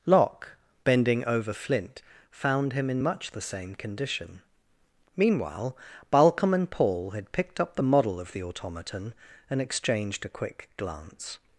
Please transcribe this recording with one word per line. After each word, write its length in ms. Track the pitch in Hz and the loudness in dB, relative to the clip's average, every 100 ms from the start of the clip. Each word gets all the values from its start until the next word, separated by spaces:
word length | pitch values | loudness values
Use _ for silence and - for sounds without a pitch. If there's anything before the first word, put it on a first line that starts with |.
| - | 6
Locke, 500 | 180 113 - - - _ _ | 6 6 -2 -20 -20 _ _
bending 400 | - 127 123 117 | 2 4 4 2
over 280 | 117 117 107 | 0 -2 -2
Flint, 480 | 104 - 127 87 - _ - _ | -8 -2 -2 -2 -16 _ -20 _
found 420 | - 143 135 139 | -4 0 2 0
him 160 | 131 135 | -2 -2
in 140 | 127 | -2
much 300 | 143 190 - | -2 -4 -10
the 100 | 107 | -12
same 340 | - 98 92 95 | -10 -10 -10 -10
condition. 640 | 110 101 135 - 85 90 _ _ _ _ _ _ _ | -10 -8 -6 -6 -10 -18 _ _ _ _ _ _ _
Meanwhile, 640 | - 220 180 78 82 123 - - - - | 0 2 2 -2 -4 -6 -8 -20 -20 2
Balcom 440 | 139 165 170 196 | 8 8 6 2
and 160 | 185 180 | 2 0
Paul 400 | - 117 90 92 | 2 2 2 -6
had 240 | 104 101 | -8 -4
picked 260 | - 180 - | -4 -4 -4
up 160 | 170 - | -4 0
the 60 | |
model 360 | 131 143 117 90 | 4 4 4 -4
of 140 | 90 | -8
the 100 | 98 | -8
automaton 720 | 90 - 95 82 - 98 104 - - - _ | -8 -8 -8 -10 -10 -10 -10 -14 -20 -20 _
and 100 | 135 | -4
exchanged 640 | 127 - - 110 101 - | -2 -4 -2 -2 -2 -6
a 60 | - | -10
quick 400 | - 110 - - - | -8 -10 -10 -20 -10
glance. 600 | 95 76 80 - - - _ | -8 -8 -14 -16 -16 -16 _